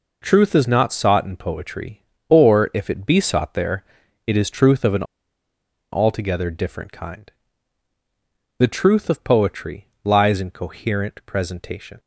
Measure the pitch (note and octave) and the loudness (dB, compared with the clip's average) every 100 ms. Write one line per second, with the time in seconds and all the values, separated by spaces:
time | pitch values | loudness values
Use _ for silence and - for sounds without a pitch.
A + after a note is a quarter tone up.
0 | _ _ - G3 G#3 E3 A#2+ A#2+ - - | _ _ 0 2 4 2 2 0 0 0
1 | G#2 G2+ - F#2 F#2 D#2+ F2 - - - | 2 2 0 -8 -8 -8 -10 -12 -12 -16
2 | _ _ _ D#3+ B2+ G#2 G#2+ G#2 - - | _ _ _ 6 6 6 2 -4 -6 -8
3 | F#2+ F#3 - E2 D#2 - F2 F#2+ _ _ | 0 0 0 -4 -4 -6 -4 -6 _ _
4 | _ _ - G#2 G#2 - C3+ C3+ A2 G2 | _ _ -2 -2 -2 2 2 4 0 -2
5 | F2+ _ _ _ _ _ _ _ _ F2+ | -6 _ _ _ _ _ _ _ _ -2
6 | A2 A2 G2 F2 F2 E2 F2+ - F2 - | -2 -2 -6 -4 -4 -4 -8 -8 -16 -14
7 | E2+ G2+ G#2 _ _ _ _ _ _ _ | -14 -14 -20 _ _ _ _ _ _ _
8 | _ _ _ _ _ _ B2 - F#3+ G#3+ | _ _ _ _ _ _ -2 2 2 2
9 | - D#3+ - A#2 G2+ - - D#2 _ _ | 0 -6 0 2 2 -4 -14 -14 _ _
10 | G2+ G2+ G#2 G2 F#2 - F2+ - A2+ G2+ | 0 2 2 0 -6 -10 -12 -8 -6 -4
11 | G2+ - - G2 F2+ F2+ - F#2 - - | -6 -10 -8 -6 -6 -10 -12 -14 -14 -20